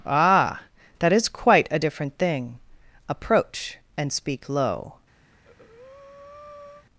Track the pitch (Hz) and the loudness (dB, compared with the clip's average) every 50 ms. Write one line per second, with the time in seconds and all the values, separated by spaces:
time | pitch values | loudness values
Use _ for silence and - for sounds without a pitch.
0 | - 73 139 147 165 185 190 180 135 85 - - - _ _ _ - - _ _ | -6 -2 0 2 4 4 4 4 4 0 -4 -10 -16 _ _ _ -20 -20 _ _
1 | 170 170 185 226 226 - - - - 247 214 165 - - 151 156 147 151 - - | 2 2 4 2 0 -2 -8 0 4 6 6 6 4 2 -2 -2 -2 -4 -4 -6
2 | 151 139 _ - 180 175 160 131 123 120 120 - - - - - _ - _ - | -10 -10 _ -2 -2 -2 0 -4 -6 -10 -14 -18 -20 -20 -20 -20 _ -20 _ -20
3 | _ - 147 - - - 226 196 - - - - - - - - _ _ _ - | _ -10 -10 -10 -2 0 0 0 0 -2 -10 -14 -14 -14 -16 -18 _ _ _ -6
4 | 147 143 - - _ 151 139 - - - 139 143 135 113 90 - - 147 - _ | -6 -6 -6 -8 _ -8 -8 -8 -8 -6 -2 -2 0 -2 -2 -6 -8 -16 -18 _
5 | _ _ _ _ _ _ _ _ _ _ - _ - 440 453 466 508 523 539 571 | _ _ _ _ _ _ _ _ _ _ -20 _ -20 -20 -20 -20 -20 -20 -20 -20
6 | 554 554 571 571 571 571 571 587 587 587 587 587 571 571 587 587 587 _ _ | -20 -20 -20 -20 -20 -20 -20 -20 -20 -20 -20 -20 -20 -20 -20 -20 _ _ _